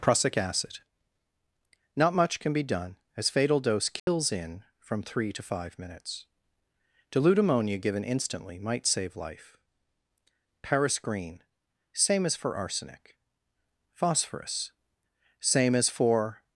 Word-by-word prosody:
Prussic - - +4
Acid - - -1 1.2
Not 160 +4 +5
much 170 -2 +2
can 155 - -2
be 150 0 0
done, 90 -8 -5 0.2
as 110 0 +2
fatal 145 +2 +3
dose 110 -6 +1
kills 165 -5 0
in 85 -1 -8 0.2
from 110 -3 -6
three 110 -4 -3
to - - -10
five 85 -1 -8
minutes. 90 -2 -10 0.9
Dilute 175 +9 +5
ammonia 120 - +3
given 100 +1 -2
instantly 105 -9 -4
might 115 +5 -3
save 90 -3 +1
life. - - -13 1.1
Paris 140 -1 +2
Green 90 -6 -8 0.5
Same 195 -2 +4
as 165 - +2
for - - -5
arsenic. - - -7 0.8
Phosphorus - - -1 0.7
Same 125 -2 +4
as 125 - +6
for 115 -3 +1
115 Hz, 125 wpm, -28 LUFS, 100-145 Hz, 1.2 s, as